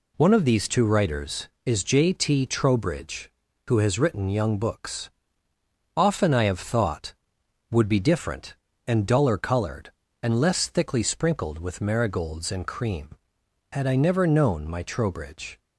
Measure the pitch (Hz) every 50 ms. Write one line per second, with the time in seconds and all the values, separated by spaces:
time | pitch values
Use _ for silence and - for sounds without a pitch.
0 | _ _ _ - 147 185 226 226 160 127 113 104 - - - 127 117 107 107 104
1 | 104 87 73 71 73 78 - - - - _ _ _ 131 117 104 - - 135 135
2 | 156 180 185 _ - - 147 139 131 - - - - 135 127 120 98 90 76 67
3 | - - - - - _ _ _ _ _ _ _ _ - - 110 107 104 92 110
4 | 131 165 - 101 98 95 98 104 107 110 107 98 110 107 - _ - - - -
5 | - - _ _ _ _ _ _ _ _ _ _ _ _ _ _ _ _ _ 156
6 | 180 208 196 - 208 170 139 120 110 101 95 - - - - 117 104 82 76 -
7 | - - - _ _ _ _ _ _ _ _ _ _ _ 113 117 113 98 110 101
8 | 95 143 170 - - - 69 71 - - - _ _ _ _ _ _ - 117 110
9 | 101 95 120 135 147 131 104 92 - - 127 123 104 76 67 - - - _ _
10 | _ _ _ _ - 117 113 117 139 180 175 - - - _ 175 165 - - 120
11 | 107 - - _ 156 165 165 - - 78 76 80 85 87 - - 101 101 110 117
12 | 120 107 87 - 85 80 80 80 82 - 101 92 85 - - - 127 113 95 76
13 | - - - _ _ _ _ _ _ _ _ _ _ _ - 139 131 135 131 131
14 | 143 175 185 190 185 165 151 151 147 117 87 78 76 78 85 87 85 - - -
15 | 113 98 - - 73 76 - - - - - _ _ _ _